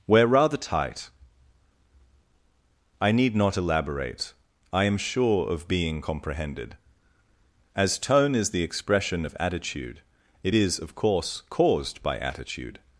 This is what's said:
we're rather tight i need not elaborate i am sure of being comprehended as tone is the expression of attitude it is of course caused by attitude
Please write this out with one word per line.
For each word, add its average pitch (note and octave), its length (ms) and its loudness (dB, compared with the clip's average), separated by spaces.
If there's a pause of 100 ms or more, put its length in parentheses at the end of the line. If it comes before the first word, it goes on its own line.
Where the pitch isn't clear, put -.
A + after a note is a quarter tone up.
we're A2+ 200 8
rather C3+ 300 4
tight - 520 -4 (1900)
i G#2 120 2
need A#2+ 240 2
not G2+ 220 2
elaborate D2+ 760 -2 (380)
i F#2 140 2
am G2+ 120 2
sure A2 520 2
of E2 180 -4
being E2 340 -2
comprehended D2 760 -6 (1000)
as G2 220 2
tone C#3 380 4
is G#2 140 0
the F2+ 120 0
expression F2+ 640 -2
of D2 160 -8
attitude D#2+ 640 -6 (400)
it F#2+ 140 0
is G2+ 240 2
of D#2+ 160 -12
course - 560 -2
caused G#2+ 520 0
by C2+ 160 -4
attitude - 640 -10 (200)